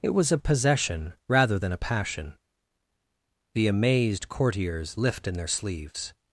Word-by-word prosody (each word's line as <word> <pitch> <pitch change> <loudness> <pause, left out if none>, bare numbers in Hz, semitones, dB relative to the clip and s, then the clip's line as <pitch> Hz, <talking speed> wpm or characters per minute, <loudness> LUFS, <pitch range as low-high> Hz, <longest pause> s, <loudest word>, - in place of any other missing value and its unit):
It - - 0
was 180 -6 +3
a 165 - +5
possession 135 - +1 0.2
rather 130 -6 +5
than 95 -2 -3
a - - -4
passion. 85 - -4 1.2
The 110 -1 +3
amazed 110 -1 +2
courtiers 90 - -2
lift 120 -2 -1
in 95 - -3
their 85 0 -6
sleeves. 80 -6 -4
105 Hz, 140 wpm, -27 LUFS, 85-130 Hz, 1.2 s, a